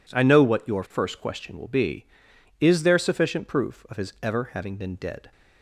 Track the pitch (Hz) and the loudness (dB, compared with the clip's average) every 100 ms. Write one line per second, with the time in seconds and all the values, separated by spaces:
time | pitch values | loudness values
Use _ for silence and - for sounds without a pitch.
0 | _ 131 131 147 131 110 - 98 92 - | _ 0 6 6 6 2 -2 -6 -4 -4
1 | 92 - - - - 92 - 131 95 55 | -4 -6 -10 -10 -16 -16 -4 -2 -2 -4
2 | _ _ _ _ _ _ 156 175 165 175 | _ _ _ _ _ _ 2 4 4 2
3 | - 170 165 165 - 147 107 - - - | 2 0 -2 -2 -4 -4 -4 -8 -14 -10
4 | 95 _ 113 113 123 - 98 98 92 90 | -10 _ -4 -4 -6 -8 -10 -8 -8 -8
5 | 90 - - _ _ _ | -10 -10 -18 _ _ _